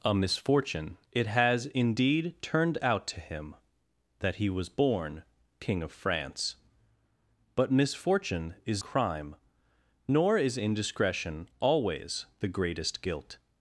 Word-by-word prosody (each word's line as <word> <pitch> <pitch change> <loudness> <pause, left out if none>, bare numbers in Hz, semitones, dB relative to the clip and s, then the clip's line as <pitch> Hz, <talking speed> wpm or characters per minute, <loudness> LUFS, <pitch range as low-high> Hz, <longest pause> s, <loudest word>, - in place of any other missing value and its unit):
A 105 - +3
misfortune 95 - +1
it 120 -2 +1
has 120 +3 +4
indeed 135 +7 +2
turned 160 +1 +1
out 115 -6 +2
to 100 - -5
him, 75 -3 -10 0.6
that - - -1
he 105 -1 0
was 95 -2 -3
born 90 - 0 0.4
King 85 - -2
of 80 - -9
France. - - -2 1.0
But 130 +2 +2
misfortune 140 - +1
is 105 -3 -1
crime, 80 - -2 0.7
nor 165 +11 +5
is 130 - +1
indiscretion 105 -7 -1
always - - +1
the 105 - -1
greatest 90 -2 -2
guilt. - - -6
110 Hz, 120 wpm, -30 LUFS, 90-135 Hz, 1.0 s, nor